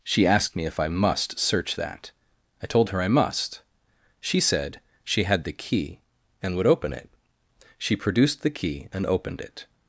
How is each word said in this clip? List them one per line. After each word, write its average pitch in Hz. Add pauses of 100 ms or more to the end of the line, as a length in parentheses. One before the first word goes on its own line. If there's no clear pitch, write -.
She 101
asked 101
me 82
if 78
I 78
must 90
search -
that. 85 (500)
I -
told 117
her 92
I 92
must. - (580)
She -
said 71 (240)
she -
had 92
the 82
key - (420)
and 92
would 95
open 78
it. - (680)
She -
produced 117
the 156
key 82
and 95
opened -
it." - (220)